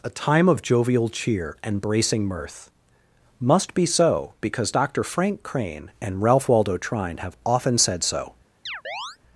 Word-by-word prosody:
A - - -6
time 160 +5 +3
of 165 - +2
jovial 120 -1 +2
cheer 95 -9 -4
and 105 -2 -4
bracing 110 +1 0
mirth. 90 -3 -9 0.7
Must 150 +10 +2
be 180 - +2
so, 170 -1 +2
because - - -2
Doctor - - 0
Frank 195 +3 -2
Crane 90 - -7
and 95 0 -6
Ralph 130 +4 +4
Waldo 105 -6 +3
Trine 95 -6 -6
have 90 -1 -10
often 125 +1 +1
said 90 -7 +4
so. - - -2
115 Hz, 150 wpm, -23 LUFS, 100-135 Hz, 0.7 s, Ralph